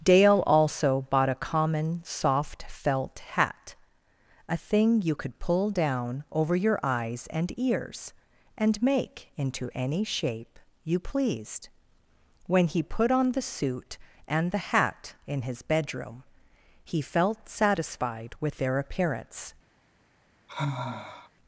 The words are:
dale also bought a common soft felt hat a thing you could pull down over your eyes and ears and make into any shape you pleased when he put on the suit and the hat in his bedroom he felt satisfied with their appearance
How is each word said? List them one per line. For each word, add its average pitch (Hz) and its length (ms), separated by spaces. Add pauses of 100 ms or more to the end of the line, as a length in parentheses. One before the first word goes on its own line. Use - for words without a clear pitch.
dale 196 440
also 151 640
bought 135 200
a 127 60
common 160 680
soft - 640
felt - 520
hat - 560 (760)
a 165 80
thing 220 440
you 160 120
could - 260
pull 185 300
down 135 600
over 156 240
your 208 260
eyes 120 480
and 170 280
ears 226 560 (440)
and 214 240
make 254 560
into 131 380
any 143 280
shape 117 540 (260)
you 165 160
pleased 180 680 (800)
when 180 200
he 165 140
put 226 300
on 254 220
the 262 80
suit - 560 (300)
and 165 240
the 208 60
hat - 560 (140)
in 139 160
his 123 180
bedroom 131 640 (600)
he 160 180
felt 190 460
satisfied 127 920
with 151 180
their 131 220
appearance - 760 (1900)